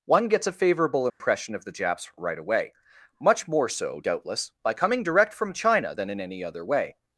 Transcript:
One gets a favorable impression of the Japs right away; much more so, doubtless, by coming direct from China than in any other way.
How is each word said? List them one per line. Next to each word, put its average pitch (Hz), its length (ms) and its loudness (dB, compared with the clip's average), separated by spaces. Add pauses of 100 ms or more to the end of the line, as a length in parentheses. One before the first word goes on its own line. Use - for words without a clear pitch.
One 208 240 4
gets 208 180 2
a 190 40 0
favorable 160 540 2
impression 110 480 0
of 101 100 -8
the 98 80 -12
Japs 87 460 -4
right 82 220 -4
away; 98 340 -2 (460)
much 220 280 2
more 151 220 0
so, 73 320 -6
doubtless, 87 520 -4 (100)
by 113 100 0
coming 220 300 0
direct 190 320 2
from 202 180 -4
China 175 420 0
than 98 160 -6
in 101 120 -6
any 92 240 -8
other 85 200 -8
way. 120 300 -2 (220)